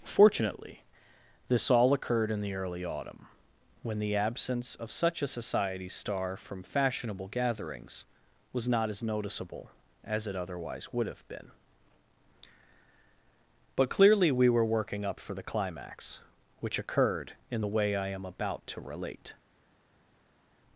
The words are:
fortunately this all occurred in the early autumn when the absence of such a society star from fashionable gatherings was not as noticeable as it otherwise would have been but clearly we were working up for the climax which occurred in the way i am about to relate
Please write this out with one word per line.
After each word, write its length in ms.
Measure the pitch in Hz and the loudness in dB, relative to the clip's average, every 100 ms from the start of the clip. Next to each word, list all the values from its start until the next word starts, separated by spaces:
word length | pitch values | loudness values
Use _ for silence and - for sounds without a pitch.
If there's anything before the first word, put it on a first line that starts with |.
fortunately 760 | - - 208 - 110 - - - _ - - - - _ - | 0 8 8 8 -2 -2 -14 -18 _ -20 -20 -20 -20 _ 0
this 200 | 123 - | 2 4
all 240 | 120 127 | 6 6
occurred 380 | 139 - 117 107 | 4 0 0 0
in 80 | 107 | -2
the 140 | 101 | -2
early 320 | 95 92 90 | -4 -4 -4
autumn 400 | 87 76 - 50 - - _ _ _ - | -4 -6 -8 -14 -20 -20 _ _ _ -8
when 180 | 117 107 | -4 -2
the 160 | 104 | 0
absence 600 | 101 107 120 - 123 117 | 2 0 0 -2 0 -2
of 140 | - 113 | -4 -2
such 320 | - 170 170 | 0 0 0
a 60 | 143 | -2
society 640 | - 113 113 98 95 92 | 0 0 0 0 -4 -2
star 480 | - - 95 92 95 | -2 -2 -2 -2 -6
from 260 | - 95 | -8 -10
fashionable 640 | - 139 135 - 117 98 98 | -4 0 2 0 -6 -6 -4
gatherings 800 | 123 123 107 82 65 55 - - _ _ _ _ | 0 0 -2 -6 -8 -8 -8 -10 _ _ _ _
was 160 | 127 113 | -4 0
not 200 | 120 110 | 2 0
as 140 | 101 | -2
noticeable 680 | 113 107 101 - 95 76 - - _ _ | -2 -2 -2 -4 -6 -10 -14 -20 _ _
as 220 | - 107 107 | -4 -2 -2
it 80 | |
otherwise 520 | 92 90 90 80 67 - | -4 -4 -4 -6 -6 -4
would 140 | 117 104 | -2 -2
have 200 | - _ | -4 _
been 220 | - 50 - _ _ _ _ _ _ _ _ - - - - _ _ _ _ _ _ _ _ _ | -12 -12 -20 _ _ _ _ _ _ _ _ -20 -20 -20 -20 _ _ _ _ _ _ _ _ _
but 140 | - 131 | 0 2
clearly 420 | - 202 214 170 | 6 8 8 4
we 160 | 127 123 | 6 6
were 160 | 117 | 6
working 400 | 113 110 104 104 | 2 0 -2 -2
up 160 | 101 92 | -2 -4
for 140 | - | -6
the 100 | 92 | -8
climax 800 | - 110 95 80 53 - - - - _ _ _ | -4 -2 -2 -6 -12 -8 -8 -8 -14 _ _ _
which 180 | 113 - | -4 -4
occurred 540 | - - 120 87 69 - _ | -2 2 2 2 -6 -16 _
in 140 | 117 | -2
the 60 | 104 | 0
way 280 | 107 104 | 2 2
i 140 | 101 98 | 0 -2
am 180 | 95 95 | -6 -8
about 400 | - 104 85 - | -4 -4 -4 -8
to 120 | - | -10
relate 520 | - 78 87 - - - _ _ _ _ _ _ _ _ _ _ _ _ _ | -8 -6 -6 -8 -14 -16 _ _ _ _ _ _ _ _ _ _ _ _ _